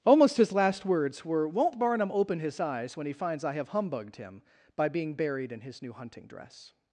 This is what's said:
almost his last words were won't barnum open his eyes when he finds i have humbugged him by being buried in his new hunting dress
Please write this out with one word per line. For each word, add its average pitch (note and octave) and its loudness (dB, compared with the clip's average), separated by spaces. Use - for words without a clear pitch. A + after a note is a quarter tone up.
almost C#4+ 8
his A3 6
last F#3+ 2
words D3+ 0
were D#3+ 0
won't A#3+ 0
barnum A3+ 0
open G3+ 0
his D#3 -4
eyes B2+ -4
when D3 -8
he C#3+ -4
finds D#3+ -6
i D3 -2
have C#3+ -6
humbugged C#3 -4
him G2 -14
by D3+ 2
being D#3 -2
buried C3+ -2
in A2+ -12
his B2 -14
new B2 -10
hunting A#2 -14
dress - -20